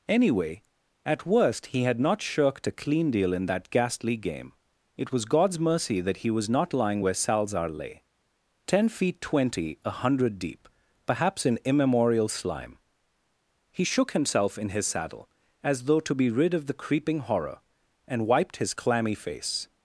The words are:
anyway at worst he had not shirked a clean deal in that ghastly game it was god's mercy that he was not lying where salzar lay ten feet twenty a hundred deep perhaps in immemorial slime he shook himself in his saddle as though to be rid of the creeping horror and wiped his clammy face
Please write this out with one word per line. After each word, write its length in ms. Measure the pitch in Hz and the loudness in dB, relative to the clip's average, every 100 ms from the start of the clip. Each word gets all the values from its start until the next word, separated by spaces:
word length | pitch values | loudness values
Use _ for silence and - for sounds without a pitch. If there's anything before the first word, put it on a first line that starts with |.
| - | 0
anyway 560 | 226 233 104 80 85 _ _ _ _ | 2 4 2 0 -8 _ _ _ _
at 200 | - 151 | -4 -4
worst 420 | 165 233 165 110 - | 2 4 4 0 -4
he 160 | 131 | 0
had 160 | 123 117 | 2 2
not 220 | 147 208 | 2 0
shirked 460 | - - 139 - - | -2 2 2 2 -6
a 40 | |
clean 400 | - - 156 165 | -6 -2 0 2
deal 220 | 110 92 | 2 2
in 120 | 90 | 0
that 240 | 92 92 - | -2 -4 0
ghastly 480 | 123 120 - 117 117 | 0 0 -2 -4 -4
game 360 | 92 71 - _ _ _ _ - | -4 -6 -12 _ _ _ _ -10
it 160 | 117 | -4
was 120 | 127 | -2
god's 320 | 107 151 190 170 | 2 4 4 2
mercy 420 | 160 165 - 98 | 2 2 0 0
that 160 | 90 92 | 0 0
he 120 | 117 | 0
was 200 | 110 107 | 0 2
not 260 | 131 175 | 0 2
lying 260 | 135 104 104 | 0 0 2
where 140 | 95 | 0
salzar 560 | 95 - 107 104 98 85 | 0 0 0 0 -2 -4
lay 320 | 76 67 - _ _ _ _ _ _ - | -6 -10 -12 _ _ _ _ _ _ 0
ten 220 | 190 220 | 2 2
feet 340 | - 185 - | 0 -2 -2
twenty 560 | - 147 127 101 80 - | -2 0 0 -2 -6 -6
a 80 | 110 | -8
hundred 480 | - 127 135 123 98 | -4 -2 2 0 -2
deep 280 | 87 - - _ _ _ - | -8 -10 -20 _ _ _ -4
perhaps 400 | 123 175 - 135 | 0 0 0 0
in 140 | 113 131 | 0 0
immemorial 600 | 143 135 120 117 113 107 | 2 4 4 4 2 0
slime 480 | - 90 73 60 - _ _ _ _ _ _ _ _ _ | -2 -6 -6 -10 -18 _ _ _ _ _ _ _ _ _
he 140 | - | -4
shook 280 | 180 - 262 | -2 0 0
himself 460 | 185 139 117 101 - | 0 2 2 0 -2
in 120 | 104 | -4
his 180 | 101 98 | -4 -4
saddle 420 | 90 80 55 - _ _ _ | -4 -6 -12 -20 _ _ _
as 220 | 147 135 | -4 -2
though 160 | 123 156 | 2 0
to 160 | - 135 | 2 0
be 160 | 127 | 2
rid 220 | 113 170 170 | 2 2 0
of 100 | 139 | -4
the 140 | - | -8
creeping 400 | - 151 160 156 | -2 -2 0 -4
horror 400 | 113 98 71 - _ _ _ _ - | -2 -2 -2 -10 _ _ _ _ -6
and 180 | 123 110 | -4 2
wiped 300 | 127 185 - | 2 2 -4
his 180 | 107 | -6
clammy 440 | - 127 117 113 104 | -2 0 0 0 -4
face 520 | - 71 - - - _ | -8 -8 -8 -8 -10 _